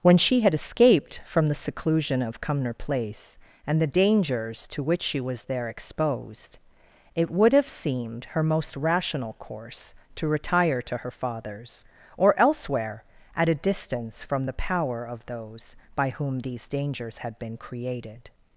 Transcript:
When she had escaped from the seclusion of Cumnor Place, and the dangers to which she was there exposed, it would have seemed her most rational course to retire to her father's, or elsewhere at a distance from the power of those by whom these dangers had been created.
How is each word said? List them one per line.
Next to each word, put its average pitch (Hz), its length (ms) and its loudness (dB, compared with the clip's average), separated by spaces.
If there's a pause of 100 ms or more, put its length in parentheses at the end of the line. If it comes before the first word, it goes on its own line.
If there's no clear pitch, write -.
When 180 160 10
she 254 240 4
had 190 140 6
escaped - 680 4
from 156 220 2
the 147 80 2
seclusion 147 680 0
of 113 180 -6
Cumnor 135 320 -2
Place, 117 640 -6 (300)
and 156 120 2
the 160 80 2
dangers 147 840 2
to - 140 -6
which 160 200 0
she - 180 -2
was 127 240 -6
there 123 240 -4
exposed, 117 880 -6 (580)
it 165 140 0
would 214 220 4
have 277 160 6
seemed 120 600 -4
her 160 120 0
most 160 360 0
rational 147 560 0
course - 600 -12 (220)
to - 120 -2
retire 151 520 2
to 120 180 -6
her - 120 -8
father's, 113 760 -8 (320)
or 196 220 6
elsewhere 127 680 0 (300)
at 165 140 2
a 165 60 4
distance 120 680 -4
from 135 240 -2
the 131 80 -4
power 131 500 -2
of 117 220 -10
those 113 500 -12 (200)
by 135 140 2
whom 131 320 -2
these 123 260 -8
dangers 139 520 -4
had 117 200 -8
been 113 180 -8
created. 120 720 -8 (260)